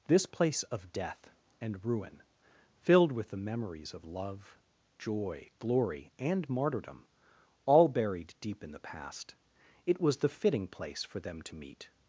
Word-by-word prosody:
This 185 +4 +7
place 165 -5 +1
of 95 -7 -9
death - - -7 0.3
and 110 -3 -7
ruin, 110 -5 -3 0.6
filled 175 -2 +8
with 110 -4 -5
the 100 - -8
memories 100 -7 -6
of - - -13
love, 95 +4 -10 0.4
joy, 105 -3 -5
glory, 115 - 0
and 165 +4 -1
martyrdom, 130 +2 -2 0.6
all 155 +5 +10
buried 100 - -2
deep 105 -2 -7
in 75 - -12
the - - -13
past, - - -11 0.5
it 175 +1 +2
was 145 -5 +4
the 145 +1 +2
fitting 145 - +1
place - - -7
for - - -9
them 85 -2 -10
to - - -12
meet. 75 -4 -15
115 Hz, 155 wpm, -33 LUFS, 95-145 Hz, 0.6 s, all